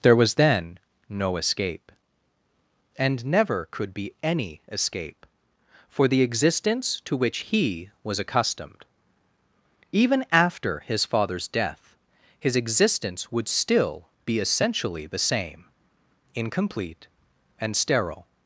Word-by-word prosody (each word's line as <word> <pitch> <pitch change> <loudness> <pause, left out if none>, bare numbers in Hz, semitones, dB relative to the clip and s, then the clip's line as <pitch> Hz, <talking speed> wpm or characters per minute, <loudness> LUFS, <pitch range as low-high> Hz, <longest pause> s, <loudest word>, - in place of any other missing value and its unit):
There 120 -1 +9
was 115 -1 +5
then 95 - +3 0.3
no 95 -3 -2
escape, 80 -2 -2 1.0
and 130 -2 0
never 205 +9 +1
could 100 -3 -6
be 100 -1 -8
any 150 - -2
escape, - - -3 0.6
for 135 -2 +3
the 130 0 +3
existence 165 - +2
to 145 - -2
which 125 -3 0
he 100 - -1
was 105 -1 -3
accustomed; 100 - -2 1.1
even 255 +6 +3
after 170 +1 +3
his 110 -3 0
father's 95 -4 -1
death, - - -4 0.5
his 130 -2 0
existence 115 - +2
would 115 -2 -3
still - - +1 0.2
be 115 -1 -1
essentially 90 - 0
the - - -8
same - - -1 0.7
incomplete 115 - -5 0.5
and 110 -1 -4
sterile. - - +1
115 Hz, 115 wpm, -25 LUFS, 100-160 Hz, 1.1 s, There